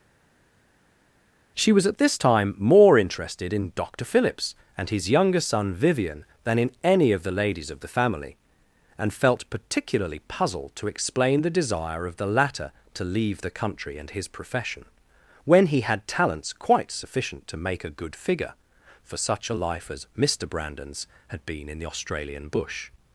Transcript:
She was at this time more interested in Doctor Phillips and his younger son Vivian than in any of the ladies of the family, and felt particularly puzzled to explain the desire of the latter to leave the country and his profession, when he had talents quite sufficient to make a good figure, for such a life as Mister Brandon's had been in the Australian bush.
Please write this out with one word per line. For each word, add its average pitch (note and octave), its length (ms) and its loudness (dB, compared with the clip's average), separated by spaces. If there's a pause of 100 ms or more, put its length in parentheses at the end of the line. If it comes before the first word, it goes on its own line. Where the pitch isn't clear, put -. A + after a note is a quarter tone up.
(1500)
She - 160 4
was G3 160 6
at - 100 -2
this C#4+ 200 2
time G#2+ 400 4
more E3 400 10
interested F2+ 560 -2
in G2 220 -2
Doctor - 280 -6
Phillips - 520 0 (220)
and F#2 120 -6
his F#2 200 -2
younger F3+ 300 4
son G#2 340 -2
Vivian F#2+ 520 0 (180)
than A2+ 160 2
in A#2+ 120 0 (120)
any E3 300 6
of F2+ 100 0
the F#2 80 -2
ladies F#2 400 -2
of C#2+ 80 -12
the E2 80 -14
family, F2 500 -2 (600)
and G#2+ 160 -2
felt - 360 2
particularly F#2 760 -4
puzzled F2+ 480 -4
to - 120 -8
explain B2+ 540 0
the E3 140 -2
desire E2+ 500 -2
of F2 120 -8
the G2+ 100 -4
latter A#2 460 -2 (220)
to F#2+ 100 -6
leave G2+ 340 -2
the F2+ 120 -6
country D2+ 460 -6
and D2+ 120 -12
his F#2+ 180 -8
profession, - 560 -10 (600)
when F3+ 220 6
he D3 120 2
had G#2+ 300 -2
talents F2+ 420 -2
quite - 400 0
sufficient - 560 -8
to - 100 -12
make F2+ 280 -4
a D#2 100 -10
good D#2+ 220 -10
figure, - 380 -4 (500)
for - 100 -12
such - 340 -4
a A#2 60 -2
life E2+ 340 -4
as - 240 -12
Mister C3+ 320 -2
Brandon's D2 640 -10 (200)
had - 180 -12
been D2 240 -10
in D2+ 100 -10
the E2 60 -8
Australian D2 640 -10
bush. - 420 -6 (240)